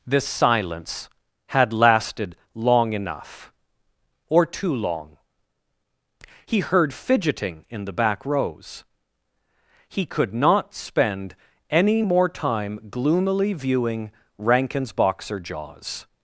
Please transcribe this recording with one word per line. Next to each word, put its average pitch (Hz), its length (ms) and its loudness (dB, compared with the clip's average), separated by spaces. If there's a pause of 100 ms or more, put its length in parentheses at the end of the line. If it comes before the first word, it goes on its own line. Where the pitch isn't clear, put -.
This 135 220 0
silence 95 800 -2 (380)
had 127 240 2
lasted 110 640 4 (180)
long 117 400 2
enough, - 580 -8 (800)
or 165 160 6
too - 280 -4
long; 82 440 -4 (1300)
he 226 140 0
heard 160 340 2
fidgeting 143 760 -2
in 104 160 -6
the 95 80 -6
back 107 320 0
rows; 131 580 -4 (1040)
he 190 180 -4
could 113 280 -2
not 156 400 2
spend 98 600 -2 (340)
any 208 320 2
more 180 300 2
time 107 500 -4 (100)
gloomily 190 640 0
viewing 120 580 -2 (260)
Rankin's 127 540 0
Boxer 101 480 -2
jaws. 78 680 -12 (180)